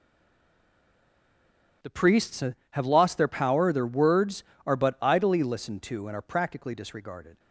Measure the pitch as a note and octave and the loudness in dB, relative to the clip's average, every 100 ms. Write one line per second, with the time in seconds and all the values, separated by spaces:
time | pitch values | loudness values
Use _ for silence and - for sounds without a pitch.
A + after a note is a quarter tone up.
0 | _ _ _ _ _ _ _ _ _ _ | _ _ _ _ _ _ _ _ _ _
1 | _ _ _ _ _ _ _ _ C3+ - | _ _ _ _ _ _ _ _ -16 2
2 | F3+ A3 - - C3 - _ - B2+ D3+ | 4 4 0 -6 -8 -8 _ -6 4 4
3 | F3 - D3 - C3+ C#3 F3+ C#3+ A#2+ B2+ | 4 2 -2 0 0 2 2 0 -2 2
4 | D#3 F3 G3+ F#3+ _ _ - C3 C3+ - | 4 4 0 -6 _ _ -4 0 0 0
5 | C3 E3+ G3 F3+ C3 A2+ - G2+ - A2+ | 0 2 2 0 0 -4 -6 -10 -8 -8
6 | G#2 G#2 - F3 F3 C#3 C3 G#2+ G2 A2 | -8 -10 -4 -4 -4 -8 -10 -10 -12 -14
7 | G#2 F2+ D#2+ E2+ _ | -14 -16 -18 -20 _